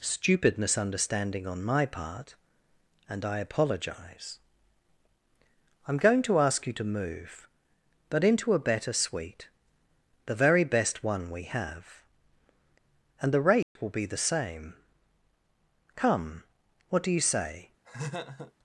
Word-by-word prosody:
Stupid 185 Hz, -9 st, +3 dB
misunderstanding 100 Hz, -1 st, -1 dB
on 90 Hz, 0 st, -7 dB
my 140 Hz, +7 st, +2 dB
part, -, -, -11 dB, 0.7 s
and 100 Hz, 0 st, -8 dB
I 105 Hz, 0 st, -3 dB
apologize. 105 Hz, -, -4 dB, 1.5 s
I'm 140 Hz, 0 st, -1 dB
going 230 Hz, -, +6 dB
to 210 Hz, -10 st, +3 dB
ask 140 Hz, -2 st, +3 dB
you 125 Hz, -, -5 dB
to 115 Hz, -, -6 dB
move, 100 Hz, -6 st, -7 dB, 0.6 s
but 155 Hz, +3 st, 0 dB
into 220 Hz, +1 st, +4 dB
a -, -, +3 dB
better 115 Hz, -5 st, -1 dB
suite -, -, -2 dB, 0.8 s
the -, -, -4 dB
very 160 Hz, +6 st, +6 dB
best 115 Hz, -8 st, +1 dB
one 100 Hz, -5 st, -3 dB
we 85 Hz, +1 st, -9 dB
have. -, -, -8 dB, 1.2 s
And 135 Hz, -, +1 dB
the 145 Hz, 0 st, +4 dB
rate 195 Hz, +4 st, +3 dB
will 110 Hz, -, -4 dB
be 105 Hz, 0 st, -4 dB
the -, -, -8 dB
same. 80 Hz, -, -2 dB, 1.2 s
Come! 80 Hz, 0 st, -1 dB, 0.4 s
What 180 Hz, -1 st, +1 dB
do 185 Hz, -, -1 dB
you 170 Hz, -2 st, +1 dB
say?" -, -, 0 dB
115 Hz, 120 wpm, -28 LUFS, 100-160 Hz, 1.5 s, going